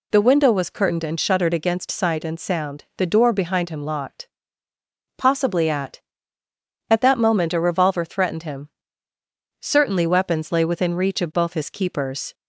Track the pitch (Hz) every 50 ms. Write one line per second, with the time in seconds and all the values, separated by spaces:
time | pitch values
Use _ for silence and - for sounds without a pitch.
0 | _ _ - 208 208 240 277 294 285 254 214 190 175 - _ - 208 175 170 170
1 | 165 151 165 160 - - 190 185 185 165 170 160 - 180 175 175 - - - -
2 | 196 170 160 160 - 160 165 165 - - 180 165 151 147 143 147 _ _ _ -
3 | 185 170 202 214 240 240 208 202 180 165 190 180 175 170 165 147 143 151 156 147
4 | 139 - _ - - _ _ _ _ _ _ _ _ _ _ _ _ _ _ _
5 | _ _ _ - - 254 277 - - 226 185 175 160 160 151 143 139 - - -
6 | _ _ _ _ _ _ _ _ _ _ _ _ _ _ _ _ _ _ 226 220
7 | - 262 269 - 226 220 220 202 175 160 175 165 170 175 170 185 180 196 185 175
8 | 170 - - - 190 - - 160 - 160 143 135 143 - _ _ _ _ _ _
9 | _ _ _ _ _ _ _ _ _ _ _ _ - - - 285 285 - 202 180
10 | 170 165 175 180 190 - 170 156 156 - 180 165 165 165 175 - 185 175 175 175
11 | 185 196 - - 180 156 _ 175 170 165 - 160 147 - - - 196 175 - 151
12 | 139 135 135 - - - _ _ _